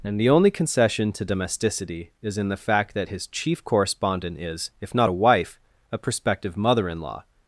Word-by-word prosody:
And 105 0 -4
the 120 +3 +4
only 170 +8 +8
concession 120 - +1
to - - -6
domesticity 95 -3 -3
is 105 -1 -5
in 100 -1 -2
the 100 - -3
fact 105 +1 0
that 100 -4 -3
his 95 -2 -8
chief 165 - -3
correspondent 95 -3 -1
is, 80 -1 -6
if - - -11
not - - +5
a 90 - -1
wife, 90 - +3 0.3
a - - -5
prospective - - -3
mother 115 -1 +2
in 80 -1 -7
law. 75 - -10
100 Hz, 195 wpm, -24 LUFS, 90-110 Hz, 0.3 s, only